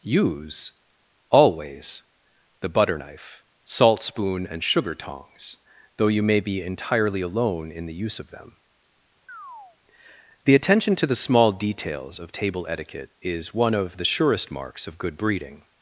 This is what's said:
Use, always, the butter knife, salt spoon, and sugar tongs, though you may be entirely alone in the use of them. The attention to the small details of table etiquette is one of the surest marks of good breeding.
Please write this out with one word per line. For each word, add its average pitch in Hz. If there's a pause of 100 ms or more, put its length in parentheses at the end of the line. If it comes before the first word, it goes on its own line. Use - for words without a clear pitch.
Use, 87 (580)
always, 80 (600)
the 92
butter 95
knife, 73 (220)
salt 113
spoon, 95
and 82
sugar 107
tongs, - (400)
though 110
you 107
may 107
be 95
entirely 98
alone 87
in 85
the 82
use 104
of 73
them. 78 (1900)
The 135
attention 202
to 165
the 131
small 117
details 87
of 85
table 104
etiquette 78 (100)
is 85
one 113
of 92
the 90
surest 127
marks 67
of -
good 82
breeding. 78 (180)